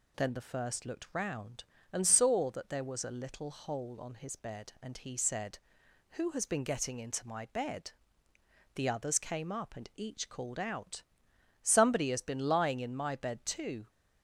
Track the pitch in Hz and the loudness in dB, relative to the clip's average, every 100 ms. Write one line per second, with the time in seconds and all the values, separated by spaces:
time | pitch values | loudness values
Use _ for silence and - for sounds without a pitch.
0 | _ - 131 123 - 131 123 - 127 113 | _ -2 0 0 -6 -6 -4 -4 -6 -10
1 | - 170 202 123 104 120 - _ - 180 | -6 -6 -4 -6 -10 -14 -18 _ -6 0
2 | 185 - 247 220 135 127 - 139 131 127 | 8 8 8 6 2 -4 -6 -4 -4 -6
3 | 117 123 131 - 147 - - 143 120 120 | -6 -6 -8 -8 -10 -10 -6 -6 -6 -10
4 | 123 117 135 - 117 107 107 - 127 127 | -12 -12 -12 -10 -8 -8 -12 -14 -12 -10
5 | 135 127 - 117 104 - _ _ _ _ | -8 -2 0 0 -6 -12 _ _ _ _
6 | _ - 339 277 - 156 131 135 - 123 | _ -4 -2 -2 -2 -2 0 -2 -4 -6
7 | 117 - 120 110 113 220 285 - - _ | -6 -8 -6 -10 -6 -4 -4 -6 -10 _
8 | _ _ _ _ _ _ _ - 131 117 | _ _ _ _ _ _ _ -2 0 0
9 | 147 151 - 160 165 214 202 131 117 - | 0 0 0 -4 -2 -6 -6 -10 -12 -8
10 | 214 - - - 123 123 214 160 - - | -10 -8 -10 -6 -6 -4 -4 -6 -8 -14
11 | _ _ _ _ _ _ - - 226 233 | _ _ _ _ _ _ 6 10 10 8
12 | 139 127 - 135 139 165 160 127 123 127 | 2 0 -2 -2 4 4 4 0 -4 -2
13 | 147 135 127 117 - - 277 120 107 _ | -4 -2 -4 -4 -6 -4 -4 -6 -10 _
14 | _ _ | _ _